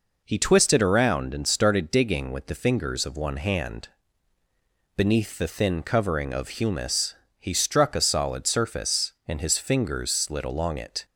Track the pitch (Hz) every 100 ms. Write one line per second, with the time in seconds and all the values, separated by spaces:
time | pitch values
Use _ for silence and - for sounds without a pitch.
0 | _ _ - 107 - 190 - 143 95 104
1 | 123 78 65 71 71 - 107 101 78 131
2 | 120 76 65 67 - 87 123 123 73 64
3 | 80 71 73 69 92 95 62 57 - _
4 | _ _ _ _ _ _ _ _ _ -
5 | 101 113 104 - 85 - 101 85 - 120
6 | 98 76 69 65 65 - 113 82 62 -
7 | - - _ _ - 85 - 147 143 82
8 | - 78 71 65 - 117 113 - - -
9 | - _ - 78 82 - - 135 95 67
10 | 60 - - 73 65 71 85 73 55 -
11 | -